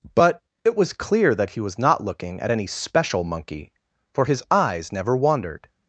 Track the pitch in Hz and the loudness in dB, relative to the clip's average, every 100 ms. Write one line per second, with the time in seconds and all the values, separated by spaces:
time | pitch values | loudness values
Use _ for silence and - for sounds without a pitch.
0 | - - 175 165 _ _ 226 208 185 - | 0 4 4 2 _ _ 0 2 -2 -2
1 | - 220 185 107 98 - 104 104 135 160 | -2 4 4 4 0 -2 -6 0 2 2
2 | 101 87 90 90 110 113 95 - - 160 | -2 -6 -10 -6 -2 -2 -2 -10 0 0
3 | 160 95 85 82 - 76 76 _ _ _ | 0 -4 -2 -6 -8 -12 -14 _ _ _
4 | _ - 127 135 - 196 147 85 82 98 | _ -2 -2 -2 0 0 2 -4 -6 -6
5 | 95 127 143 147 87 76 _ _ | -2 0 0 0 -4 -12 _ _